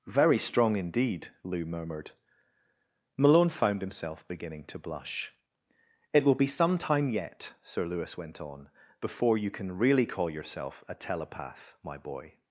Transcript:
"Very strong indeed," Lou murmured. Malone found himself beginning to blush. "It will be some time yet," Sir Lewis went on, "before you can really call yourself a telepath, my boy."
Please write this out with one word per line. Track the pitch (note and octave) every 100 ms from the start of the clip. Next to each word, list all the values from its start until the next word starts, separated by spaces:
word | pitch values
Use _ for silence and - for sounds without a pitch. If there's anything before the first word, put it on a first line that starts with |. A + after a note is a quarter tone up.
"Very | - A2 D#3+ A#2
strong | - - A2+
indeed," | G#2 F2 A#2 B2+ F2+ - _
Lou | F#2 F2+
murmured. | E2 E2+ E2 D#2 - _ _ _ _ _ _ _ _ _ _ -
Malone | C#3+ D#3+ F3
found | - G#2+ G2+
himself | F#2+ - D#2+ D#2+ _
beginning | F2+ E2+ D#2
to | D2 E2
blush. | E2+ D2+ - - - _ _ _ _ _ _ _ _
"It | D3
will | C#3
be | C3 C#3
some | - E3+ F3+
time | - D3 C#3+
yet," | G#2+ E2 - - -
Sir | - -
Lewis | E2+ F2 D#2 -
went | E2 -
on, | D2+ C#2 C#2+ _ _ _
"before | A2+ - B2 A2
you | G#2
can | - F#2+ F2+
really | B2 C3+
call | A#2 - F2
yourself | D#2 - E2+ C#2 - -
a |
telepath, | - - F2 D2+ - C2+ - - _
my | E2 C#2+
boy." | D2 C#2 D#2 _ _